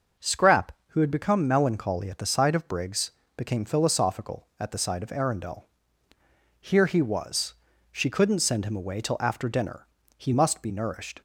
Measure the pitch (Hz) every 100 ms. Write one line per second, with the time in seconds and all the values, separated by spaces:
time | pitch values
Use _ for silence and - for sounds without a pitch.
0 | _ _ - - 190 139 - - _ 156
1 | 151 147 - 202 139 135 139 107 101 90
2 | 95 92 104 - 139 165 - 87 92 98
3 | - _ _ - 127 120 104 151 160 -
4 | 95 - - 95 _ _ 107 101 - 90
5 | 104 139 135 101 87 - _ _ _ _
6 | _ _ _ _ _ _ - 196 185 175
7 | 123 98 62 - - _ _ _ _ -
8 | 135 - 202 202 - 113 101 104 92 101
9 | - - 120 - 123 127 98 - _ _
10 | _ _ - 123 156 - 110 101 110 -
11 | - -